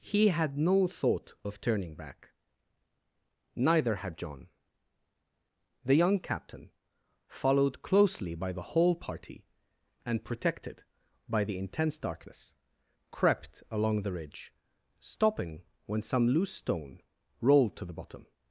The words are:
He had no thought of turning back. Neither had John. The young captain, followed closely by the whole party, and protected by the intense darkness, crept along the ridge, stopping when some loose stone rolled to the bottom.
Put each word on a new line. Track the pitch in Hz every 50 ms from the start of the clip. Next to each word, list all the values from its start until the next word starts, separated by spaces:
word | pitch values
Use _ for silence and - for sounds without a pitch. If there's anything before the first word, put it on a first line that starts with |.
| -
He | - - 202 214 208
had | 165 160 160 147 139
no | 143 151 175 190 196 190
thought | 180 - - - 127 104 87 _ - - _ _
of | 104 95 -
turning | - 120 110 104 92 82 76
back. | 78 80 71 69 _ - _ _ _ _ _ _ _ _ _ _ _ _ _ _ _ _ _ _ _ _ _ _ _ _ _ _
Neither | 107 123 156 170 165 131 123 107
had | 95 98 95 80
John. | - 90 78 71 65 64 - _ _ _ _ _ _ _ _ _ _ _ _ _ _ _ _ _ _ _ _ _ _ _ _ _ _ _
The | 120 139
young | 156 170 185 202
captain, | 185 - - 113 80 _ - - - 76 87 _ _ _ _ _ _ _ _ _ _ _
followed | _ - - - 131 139 139 139 139 135 - -
closely | - 185 202 208 180 - - 98 85 82
by | 82 95 92
the | 92 92 87 - -
whole | 165 170 180 170
party, | 170 - - 85 - - - - - _ _ _ _ _ _ _ _ _ _ _ _ _
and | 120 117 110 -
protected | - 120 - - 170 - - - - - - - _ _ _ _ _ _ _ _ -
by | 113 107 104
the | 101 98 90
intense | 95 95 - - 160 160 - -
darkness, | - 92 80 - - - - - - - _ _ _ _ _ _ _ _ _ _ _ _
crept | - - - 165 127 - - - _ - - _
along | 113 104 107 110 107 107
the | 95 104
ridge, | 90 85 78 73 - - - - _ _ _ _ _ _ _ _ _ _
stopping | - - - _ 214 214 214 - 92 85 78 87 - _ _ _ _
when | - 107 110
some | - - 135 127 120
loose | 120 131 165 196 - -
stone | - - - 101 82 76 67 67 92 _ _ _ _ _ _ _ _
rolled | 117 127 143 143 127 104 -
to | - 98
the | 87 85 82
bottom. | 78 _ - - - _ _ _ _ _